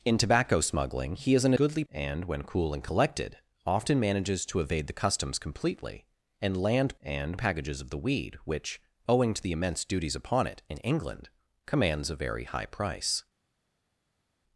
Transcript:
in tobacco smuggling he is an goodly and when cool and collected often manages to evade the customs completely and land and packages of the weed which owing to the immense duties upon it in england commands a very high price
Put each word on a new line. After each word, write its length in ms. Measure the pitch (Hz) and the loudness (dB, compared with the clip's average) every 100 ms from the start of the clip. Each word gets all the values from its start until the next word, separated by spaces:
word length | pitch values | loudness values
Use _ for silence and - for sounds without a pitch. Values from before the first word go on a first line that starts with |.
in 140 | - 113 | 2 2
tobacco 440 | 104 120 123 85 | 6 4 6 2
smuggling 540 | 78 80 67 64 65 | 4 2 0 -2 -4
he 200 | 76 131 | -2 4
is 100 | 131 | 6
an 80 | 131 127 | 6 6
goodly 280 | 147 156 151 | 4 2 -4
and 360 | 71 71 73 | -4 -2 -2
when 180 | 87 71 | -2 -4
cool 300 | 71 92 80 | -2 0 0
and 100 | 71 | -2
collected 540 | - 92 143 - - - _ _ | 0 2 2 0 -6 -8 _ _
often 360 | - 98 107 139 | 0 0 2 2
manages 440 | 104 101 95 95 - | 4 2 0 -2 -2
to 120 | 95 | -2
evade 280 | 73 82 71 | 0 -2 -2
the 120 | - | -2
customs 400 | 101 - 69 65 | -2 0 -4 -4
completely 680 | 80 - 170 - 57 50 _ _ _ _ | -8 -4 -4 -4 -10 -12 _ _ _ _
and 200 | 101 92 | -2 0
land 360 | 101 123 135 - | 2 2 0 -4
and 360 | - 71 73 | -6 -4 -4
packages 460 | - 110 80 71 69 | -2 -2 -2 -4 -6
of 80 | 64 | -6
the 80 | 71 | -4
weed 400 | 85 131 64 - | -2 -2 -4 -10
which 380 | - 76 - - _ _ - | -6 -4 -6 -12 _ _ 2
owing 240 | 123 120 | 4 4
to 100 | 104 | 0
the 100 | 92 | -2
immense 340 | 80 92 80 - | 0 0 -2 -2
duties 300 | 95 80 71 | -2 -2 -6
upon 300 | - 123 107 | -2 0 0
it 140 | - _ | -6 _
in 80 | - | -6
england 520 | 110 156 73 52 - _ _ _ | -2 -2 -2 -10 -16 _ _ _
commands 460 | - 143 92 76 71 | -2 2 2 2 -2
a 60 | 73 | -4
very 280 | 65 57 | -4 -4
high 220 | 58 - - | -4 -6 -6
price 580 | - 101 - - - _ _ _ _ _ _ _ _ _ _ _ _ _ | -4 -4 -4 -4 -4 _ _ _ _ _ _ _ _ _ _ _ _ _